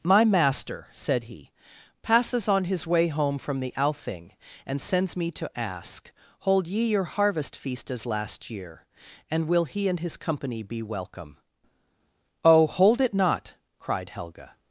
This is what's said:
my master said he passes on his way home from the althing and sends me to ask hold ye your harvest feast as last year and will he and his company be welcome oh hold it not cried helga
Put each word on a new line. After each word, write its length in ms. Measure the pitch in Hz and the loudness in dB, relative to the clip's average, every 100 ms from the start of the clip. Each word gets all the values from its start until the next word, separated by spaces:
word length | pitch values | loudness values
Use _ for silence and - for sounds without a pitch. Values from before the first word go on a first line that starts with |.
my 220 | 170 202 | 4 4
master 600 | 226 190 143 135 - 87 - | 6 4 2 0 -8 -12 -12
said 320 | - - 127 | -8 -2 -2
he 260 | 113 87 71 _ - - - _ | -2 -16 -18 _ -20 -20 -20 _
passes 460 | - 233 240 247 214 | 2 2 2 -2 0
on 160 | 196 | 0
his 240 | 180 185 165 | 0 -4 0
way 200 | 170 170 | 2 2
home 280 | 147 143 139 | 0 0 -2
from 220 | - 135 | -4 -4
the 140 | 127 - | -4 0
althing 540 | 143 147 - 90 87 _ - - | 0 0 -8 -10 -12 _ -20 -18
and 160 | - 139 | -6 -6
sends 340 | - 180 185 | -2 0 0
me 140 | 180 170 | -2 -4
to 200 | - 156 - | -4 -8 -6
ask 540 | 110 90 - - - _ - _ | -6 -6 -10 -14 -16 _ -20 _
hold 280 | - 190 170 | 0 2 2
ye 200 | 208 233 | -2 0
your 160 | 208 | 0
harvest 520 | 170 - 202 165 143 | -2 0 0 0 -4
feast 360 | - 135 123 - | -6 -6 -6 -6
as 140 | 127 | -6
last 440 | 127 107 110 - - | -2 -4 -4 -10 -10
year 360 | 107 87 80 _ _ - - _ | -10 -10 -14 _ _ -20 -20 _
and 180 | 160 160 | -4 2
will 180 | 175 | 0
he 220 | 170 208 196 | 0 -2 -2
and 120 | 180 | -2
his 180 | 165 - | -4 -6
company 460 | - 147 131 113 | -4 -4 -4 -6
be 180 | 104 113 | -6 -6
welcome 560 | 107 104 92 - 76 73 _ _ _ _ _ _ _ _ _ _ | -4 -6 -6 -10 -14 -16 _ _ _ _ _ _ _ _ _ _
oh 220 | 165 160 | 6 8
hold 340 | 156 - 190 233 | 6 6 4 6
it 140 | 262 | 2
not 400 | 196 185 113 - - _ _ | 2 2 0 -4 -20 _ _
cried 320 | - 101 92 | -4 -4 -4
helga 440 | - 85 82 69 _ _ | -8 -10 -10 -18 _ _